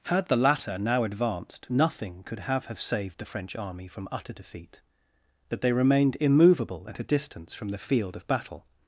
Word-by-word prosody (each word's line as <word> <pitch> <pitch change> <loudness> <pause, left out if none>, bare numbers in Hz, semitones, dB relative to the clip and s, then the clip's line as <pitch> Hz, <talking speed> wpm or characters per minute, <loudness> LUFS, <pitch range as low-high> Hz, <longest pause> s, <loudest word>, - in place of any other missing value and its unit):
Had 185 +1 0
the 130 - +5
latter 130 -6 +2
now 120 +4 +1
advanced 105 -3 -4
nothing 120 - 0
could 115 +3 -9
have 130 +5 -2
have 115 - -7
saved 95 -4 -3
the - - -8
French 100 -2 -8
army 95 -4 -8
from 95 +2 -11
utter - - -7
defeat; - - -16 0.7
but - - -6
they 125 -1 +3
remained 135 +2 +4
immovable 140 - +5
at 110 - -10
a - - -8
distance 140 - -2
from 105 -3 -7
the 100 - -7
field 110 -9 0
of - - -12
battle. - - -3
115 Hz, 190 wpm, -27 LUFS, 95-135 Hz, 0.7 s, the